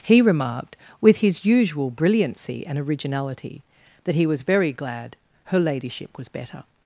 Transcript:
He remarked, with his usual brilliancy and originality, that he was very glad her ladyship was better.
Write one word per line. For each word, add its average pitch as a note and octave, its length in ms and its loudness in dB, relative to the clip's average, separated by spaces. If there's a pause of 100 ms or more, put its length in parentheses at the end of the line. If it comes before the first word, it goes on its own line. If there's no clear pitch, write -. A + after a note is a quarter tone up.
He A#3 180 6
remarked, C#3+ 560 0 (220)
with A3 180 6
his G3 280 0
usual E3 460 2
brilliancy D#3 720 -2
and C#3+ 120 -6
originality, C#3 840 -6 (400)
that E3+ 120 -2
he E3 100 4
was D3+ 160 0
very F#3 320 0
glad A#2+ 420 -10 (300)
her F#3 140 0
ladyship C#3 580 -4
was B2+ 120 -12
better. - 340 -12 (220)